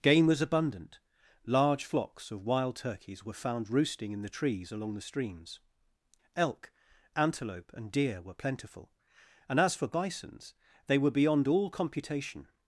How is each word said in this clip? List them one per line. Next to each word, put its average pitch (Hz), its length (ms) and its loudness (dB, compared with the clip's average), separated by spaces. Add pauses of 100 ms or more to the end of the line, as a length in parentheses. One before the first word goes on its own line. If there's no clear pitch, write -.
Game 160 260 8
was 156 140 4
abundant. 156 580 -2 (460)
Large 135 400 4
flocks - 480 -4
of 98 140 -8
wild 127 320 0
turkeys 101 480 -10
were 107 80 -8
found 120 360 -4
roosting 120 440 0
in 101 80 -6
the 101 80 -8
trees 104 440 -4
along 107 220 -6
the 104 60 -8
streams; 95 600 -10 (760)
elk, - 380 -2 (420)
antelope 120 580 -2
and 110 180 -12
deer 123 300 -2
were 92 140 -14
plentiful, - 560 -8 (580)
and 135 100 2
as 175 160 4
for 139 120 -2
bisons, - 640 -6 (340)
they 139 120 4
were 139 120 6
beyond 143 360 4
all 180 240 2
computation. 143 760 -6 (180)